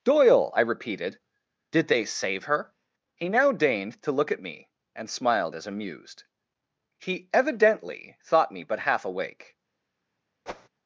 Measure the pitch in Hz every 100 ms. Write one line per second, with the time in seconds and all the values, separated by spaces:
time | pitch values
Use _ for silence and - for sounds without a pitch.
0 | - 302 247 135 78 - 117 113 120 92
1 | 87 - _ _ _ _ _ 160 156 127
2 | 107 - 101 95 143 151 - _ _ _
3 | _ _ 170 226 285 196 151 107 98 -
4 | - 135 - - 92 76 _ _ _ -
5 | 110 - 123 110 82 80 104 101 101 67
6 | - - _ _ _ _ _ _ _ _
7 | - 180 _ 220 262 226 214 214 85 69
8 | - _ - 160 - 92 80 107 143 120
9 | 98 92 82 - - _ _ _ _ _
10 | _ _ _ _ - - _ _